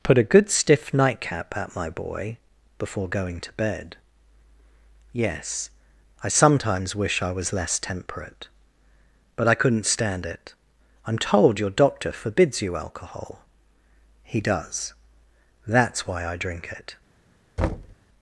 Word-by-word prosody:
"Put 140 -8 +6
a 120 - +7
good 195 - +7
stiff 150 -6 +4
nightcap 135 -3 0
at, - - -7
my - - -5
boy, 110 +4 -8 0.4
before 100 -2 -5
going 90 -2 -5
to - - -12
bed." 110 -5 -5 1.2
"Yes; - - -3 0.5
I - - -4
sometimes 110 -10 +4
wish 100 -1 0
I 90 -1 -2
was 90 0 -4
less 90 -5 -1
temperate. 90 -2 -10 0.9
But 115 - 0
I 115 - +7
couldn't 115 -6 +2
stand 95 -6 +1
it. 85 - -11 0.5
I'm 110 0 -3
told 105 0 +5
your 105 -1 -1
doctor 140 +7 +2
forbids 180 -12 +2
you 95 -4 -4
alcohol." - - -12 0.8
"He - - -4
does. - - -3 0.7
That's 120 +2 +2
why 85 -3 -5
I 85 +1 -6
drink 90 -1 -7
it." - - -14
105 Hz, 130 wpm, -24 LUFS, 90-125 Hz, 1.2 s, a